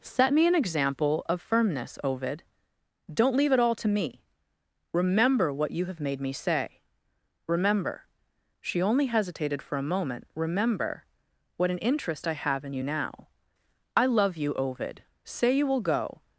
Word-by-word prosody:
"Set 260 Hz, +2 st, +3 dB
me 320 Hz, +3 st, +6 dB
an 350 Hz, -, +4 dB
example 155 Hz, -, +1 dB
of 175 Hz, +1 st, 0 dB
firmness, 215 Hz, -, 0 dB
Ovid 135 Hz, +3 st, -3 dB, 0.7 s
don't 250 Hz, +3 st, +3 dB
leave 285 Hz, +1 st, +3 dB
it 260 Hz, -, +6 dB
all 235 Hz, -1 st, +4 dB
to 220 Hz, -, -3 dB
me! 205 Hz, -, -1 dB, 0.7 s
Remember 185 Hz, -, +4 dB
what 150 Hz, +2 st, -2 dB
you 180 Hz, +2 st, -2 dB
have 180 Hz, -3 st, -8 dB
made 140 Hz, -2 st, -3 dB
me 135 Hz, 0 st, -2 dB
say. 135 Hz, -, -2 dB, 0.7 s
Remember" 190 Hz, +3 st, +1 dB, 0.6 s
she 175 Hz, -, -1 dB
only 255 Hz, +8 st, +3 dB
hesitated 175 Hz, -, -1 dB
for 145 Hz, -, -4 dB
a -, -, -2 dB
moment 145 Hz, -5 st, -3 dB
"remember 190 Hz, +8 st, -1 dB, 0.5 s
what 180 Hz, 0 st, +1 dB
an 180 Hz, -, -3 dB
interest 210 Hz, -, -1 dB
I 160 Hz, -, +1 dB
have 145 Hz, -3 st, -2 dB
in 140 Hz, -1 st, -7 dB
you 130 Hz, -1 st, -3 dB
now. 145 Hz, +3 st, -4 dB, 0.7 s
I -, -, +5 dB
love 200 Hz, -8 st, +2 dB
you, 145 Hz, -1 st, -1 dB
Ovid. 135 Hz, -1 st, -4 dB, 0.2 s
Say 245 Hz, +2 st, +1 dB
you 285 Hz, +1 st, +3 dB
will 270 Hz, -1 st, +1 dB
go." -, -, -2 dB
180 Hz, 160 wpm, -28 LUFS, 145-230 Hz, 0.7 s, me